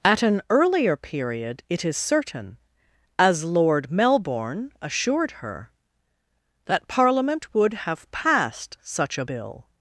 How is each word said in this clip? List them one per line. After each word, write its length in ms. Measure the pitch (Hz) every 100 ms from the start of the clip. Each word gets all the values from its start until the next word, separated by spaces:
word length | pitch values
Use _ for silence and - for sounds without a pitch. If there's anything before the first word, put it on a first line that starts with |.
At 200 | 196 214
an 180 | 226 202 -
earlier 460 | 247 359 370 226
period 680 | 147 - 147 123 117 117 127 _
it 160 | 170
is 100 | 170
certain, 600 | 147 - 302 277 131 110 131 _ _ _ _ _ -
as 240 | 185 165
Lord 480 | 165 170 165 147 131
Melbourne 800 | 180 240 269 160 120 113 160 269 _
assured 500 | 151 - - 294 330 -
her, 280 | 110 80 - _ _ _ _ _ _ _ _ _
that 220 | - 185 -
Parliament 680 | - 254 262 269 311 -
would 200 | 214 208
have 360 | 214 - 160 -
passed 680 | - 311 277 127 - - -
such 360 | - - 143 -
a 80 |
Bill. 460 | 120 123 104 - _ _